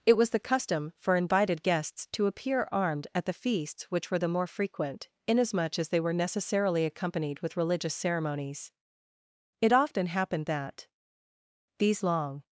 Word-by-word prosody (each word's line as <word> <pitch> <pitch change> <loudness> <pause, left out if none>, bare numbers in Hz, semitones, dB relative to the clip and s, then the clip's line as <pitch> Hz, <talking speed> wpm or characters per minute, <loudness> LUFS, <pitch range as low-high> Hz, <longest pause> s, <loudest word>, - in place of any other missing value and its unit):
It 230 -1 +9
was 230 0 +4
the 225 - +2
custom 175 - -1
for 185 +3 +2
invited 180 -1 +3
guests 170 -4 0
to 210 - +2
appear 255 +6 0
armed 160 -7 0
at 180 - -1
the 185 - -1
feasts, 185 -8 -3
which 175 -1 -2
were 180 - +1
the 175 - +1
more 180 +1 0
frequent, 170 -7 -4 0.2
inasmuch 220 -9 +2
as 165 -2 -2
they 170 - +3
were 165 0 0
necessarily 180 -1 +1
accompanied 155 -3 -4
with 165 +1 -5
religious 170 -1 0
ceremonies. 150 -5 -3 0.9
It 225 +1 +6
often 255 -8 +4
happened 180 -3 -2
that 145 -4 -5 0.9
these 210 0 +3
long 150 -6 -1
175 Hz, 155 wpm, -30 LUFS, 160-200 Hz, 0.9 s, It